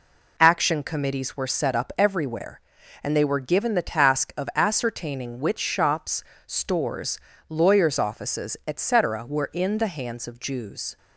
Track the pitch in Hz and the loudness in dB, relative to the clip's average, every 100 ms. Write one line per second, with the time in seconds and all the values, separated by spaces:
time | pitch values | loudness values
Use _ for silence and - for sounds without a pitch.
0 | _ _ _ _ 165 170 - 156 - 151 | _ _ _ _ 6 6 0 -2 -2 -2
1 | 139 135 131 - 131 - 143 120 - - | -2 -2 -6 -6 -4 0 0 0 -2 2
2 | 202 190 139 113 - - _ _ - - | 2 2 -4 -4 -8 -14 _ _ -20 -6
3 | 147 151 147 139 131 185 226 196 - 170 | 0 4 4 2 2 2 2 0 0 4
4 | 139 135 - - 135 - 185 220 233 - | 4 4 -4 -6 -4 0 2 2 -2 -2
5 | 156 135 120 120 151 - - - 156 156 | -6 -6 -8 -2 -2 -2 -4 0 2 0
6 | - - - - - - - 180 127 - | -4 -8 -10 -20 -8 -8 -2 -2 -2 -4
7 | - - - - _ 160 175 208 165 143 | -8 -8 -14 -20 _ 2 4 6 4 2
8 | 107 - 107 - 101 - - - - 240 | -2 -4 -8 -6 -8 -8 -8 -8 0 2
9 | 143 107 120 147 143 175 185 208 214 156 | 2 -4 -4 -4 -4 -2 -2 0 -2 -4
10 | 120 117 - 120 - 131 107 - - - | -8 -8 -10 -10 -6 -6 -6 -10 -12 -12
11 | _ | _